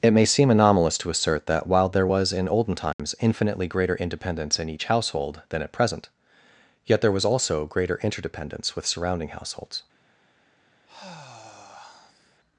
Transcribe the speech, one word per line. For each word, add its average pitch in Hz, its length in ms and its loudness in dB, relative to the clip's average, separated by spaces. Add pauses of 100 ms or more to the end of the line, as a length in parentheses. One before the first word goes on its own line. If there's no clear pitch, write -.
It 113 120 6
may 110 120 6
seem 139 240 4
anomalous 104 500 6
to 87 120 -6
assert 78 340 -2
that 78 220 0
while 92 200 4
there 95 200 2
was 95 260 0
in 92 160 -2
olden 98 300 0
times 76 420 -8
infinitely 107 480 0
greater 90 300 0
independence 80 600 -4
in 80 120 -6
each 78 160 -10
household 80 640 -2
than 78 120 -4
at 73 120 -8
present, - 360 -2 (800)
yet 110 140 2
there 110 100 4
was 98 140 -2
also 90 420 0
greater 87 340 -2
interdependence - 760 -6
with 80 100 -8
surrounding 85 420 -4
households. - 540 -14 (2750)